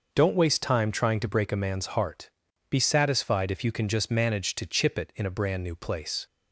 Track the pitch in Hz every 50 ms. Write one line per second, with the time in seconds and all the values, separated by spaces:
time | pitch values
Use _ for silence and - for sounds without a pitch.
0 | _ _ _ - 147 185 185 185 165 151 - - - - 131 117 110 107 101 -
1 | 123 113 110 107 110 98 - 113 104 - 107 98 98 95 95 95 - - - 113
2 | 101 82 - - - - _ _ _ _ _ _ _ _ - 135 - - - 147
3 | 147 143 131 - - - 113 98 95 95 95 - - 117 - - 110 101 110 110
4 | - - 113 113 117 117 110 101 92 - - - 110 - - - - 113 - -
5 | 82 - _ - 107 95 92 104 104 98 95 92 90 90 85 - - - 98 80
6 | 76 - - - - _ _ _ _ _